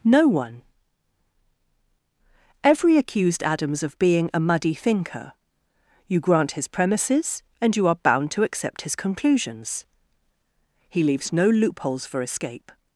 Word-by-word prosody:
No 275 +7 +7
one 120 - -1 2.0
every 310 +3 +6
accused 195 - 0
Adams 155 -1 -2
of 150 -2 -6
being 170 -2 +3
a 170 - 0
muddy 165 0 +1
thinker; 200 -1 -3 0.7
you 180 -3 0
grant 160 -4 +2
his 145 -3 -5
premises 215 - 0 0.2
and 230 -2 +2
you 205 -3 +1
are 170 -1 +3
bound 150 -3 +1
to 210 - 0
accept - - -4
his 155 -4 -4
conclusions. 195 - -2 1.0
He 170 - -1
leaves 140 -3 -1
no 175 +4 +3
loopholes 145 - -1
for 130 -2 -5
escape. 125 - -8
170 Hz, 130 wpm, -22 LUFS, 150-220 Hz, 2.0 s, No